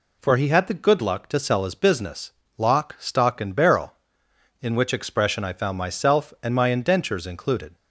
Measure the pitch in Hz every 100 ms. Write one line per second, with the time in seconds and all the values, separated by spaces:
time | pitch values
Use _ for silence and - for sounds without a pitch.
0 | _ _ - 127 143 165 185 180 - 202
1 | 104 92 - 143 - 104 95 - 196 135
2 | 95 - - _ _ - 110 139 - -
3 | - - 120 - 101 95 170 104 - _
4 | _ _ _ _ _ _ 123 113 127 107
5 | - - 104 - 95 90 101 95 90 -
6 | 139 147 - - 120 123 123 123 123 185
7 | - 95 90 87 - 120 78 _ _